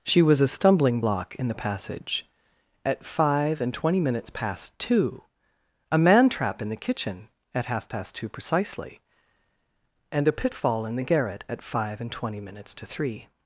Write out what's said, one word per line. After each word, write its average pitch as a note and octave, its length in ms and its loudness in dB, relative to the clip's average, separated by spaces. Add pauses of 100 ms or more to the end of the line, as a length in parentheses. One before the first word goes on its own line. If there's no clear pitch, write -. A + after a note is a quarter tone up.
She - 180 4
was D3+ 200 6
a C#3 60 6
stumbling C#3 540 4
block G#2 360 -2
in C3 120 -2
the A2 80 -2
passage - 720 -6 (580)
at - 200 -2
five D3 560 0
and B2 120 -2
twenty F3 260 0
minutes B2+ 300 0
past - 500 -8
two; G3+ 440 0 (680)
a D#3 60 2
man G3+ 320 8
trap - 320 -4
in G#2+ 80 -4
the A2 60 -4
kitchen G#2 540 -6 (240)
at B2 120 -2
half A#2 240 -4
past - 260 -8
two A2+ 140 -6
precisely; - 720 -4 (1080)
and D3 160 0
a D3+ 40 4
pitfall A#2+ 540 -2
in A2+ 100 -6
the B2+ 80 -4
garret B2 460 0
at - 120 -6
five G#2+ 380 -4
and A#2 120 -8
twenty G#2+ 280 -6
minutes G2+ 360 -14
to - 100 -12
three. A#2+ 420 -6 (180)